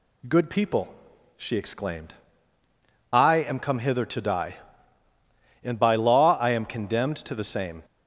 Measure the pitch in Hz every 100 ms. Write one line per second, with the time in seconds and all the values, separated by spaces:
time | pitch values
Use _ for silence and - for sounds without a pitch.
0 | _ _ 123 160 160 202 208 113 90 -
1 | - _ _ _ - 107 - - 98 82
2 | 80 - _ _ _ _ _ _ _ _
3 | _ 123 147 160 151 131 147 127 127 127
4 | 117 127 104 92 82 - - _ _ _
5 | _ _ _ _ _ _ 120 113 117 113
6 | 117 127 160 170 123 117 110 117 98 113
7 | 135 156 - 113 101 107 92 82 - _